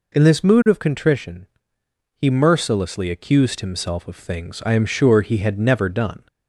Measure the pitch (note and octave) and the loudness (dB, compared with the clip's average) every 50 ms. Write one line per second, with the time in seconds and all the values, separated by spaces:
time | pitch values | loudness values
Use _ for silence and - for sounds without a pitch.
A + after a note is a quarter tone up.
0 | _ _ _ D3 D3+ D#3+ D#3 - - F#3 G#3+ A#3+ A#3 A3 G3+ - - D#3+ C#3 - | _ _ _ 4 4 4 4 4 2 4 4 4 4 2 0 0 -2 -4 -4 0
1 | - D#3+ D3 A#2+ - - F2 F2+ F#2 _ _ _ _ _ _ _ _ _ _ _ | 0 -2 -2 -2 -6 -14 -16 -18 -20 _ _ _ _ _ _ _ _ _ _ _
2 | _ _ _ _ - C3+ B2+ C3 C#3+ E3 E3+ D3+ - - A2+ G2+ F#2 - - - | _ _ _ _ -2 0 2 2 2 2 2 2 0 -2 -2 -2 -2 -6 -6 -6
3 | F#2 F2+ F2 _ - - C#3+ C#3+ C3+ B2 - - - F#2+ F2+ - - F2+ F2 F2 | -6 -6 -6 _ -2 0 2 2 2 2 -2 -8 -8 -8 -8 -8 -6 -6 -6 -8
4 | - - F#2 - - - F2+ E2+ E2+ E2 - - - G#2+ A2+ A2+ A2 - - - | -8 -12 -16 -16 -10 -10 -10 -8 -10 -12 -16 -8 -4 0 0 0 0 0 0 2
5 | C#3+ C3 A2+ G#2+ G2+ - A2+ G#2 F#2+ A2 G2+ G2+ G#2+ B2 C3 A2 G2+ F#2 F2+ A#2 | 4 6 6 4 4 0 -4 -2 -2 -4 -2 0 0 0 0 0 -2 -4 -2 -4
6 | A#2 F#2+ F2 - _ _ _ _ _ | -6 -6 -8 -12 _ _ _ _ _